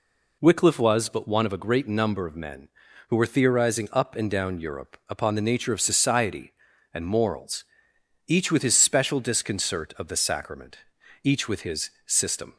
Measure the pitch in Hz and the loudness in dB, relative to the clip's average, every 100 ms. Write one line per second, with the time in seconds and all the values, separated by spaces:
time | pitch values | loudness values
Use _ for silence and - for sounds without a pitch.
0 | _ _ _ _ 151 165 175 - 113 110 | _ _ _ _ 4 6 4 4 2 2
1 | 113 110 - 107 110 92 98 123 131 104 | 0 -6 0 0 2 -2 0 0 0 0
2 | 110 98 85 80 76 67 69 _ - - | 0 0 -6 -8 -10 -12 -18 _ -20 -20
3 | - 113 113 143 127 123 120 113 104 131 | -2 0 2 4 4 4 2 0 -2 -2
4 | 135 113 107 98 95 90 80 69 - - | -2 -4 -2 -2 -2 -4 -6 -8 -12 -20
5 | - 104 110 104 107 120 - 104 - - | -14 -2 0 0 0 0 -2 -2 0 2
6 | 131 120 107 76 - _ _ _ _ 82 | 2 2 0 -4 -16 _ _ _ _ -8
7 | 85 110 110 69 - - - _ _ _ | 0 2 2 -2 -8 -10 -10 _ _ _
8 | _ _ - 170 - 165 127 - - 139 | _ _ 0 0 2 0 4 4 4 2
9 | 135 139 120 113 - 98 - 90 78 - | 0 -2 -2 -2 -2 -4 -2 -4 -8 -10
10 | 82 87 - 76 - 69 64 - - _ | -6 -2 -2 -4 -6 -14 -16 -20 -20 _
11 | - - 135 139 - 98 90 78 - _ | -20 -4 -2 0 -2 -6 -4 -6 -8 _
12 | - - 92 - - | -2 -2 -2 -6 -8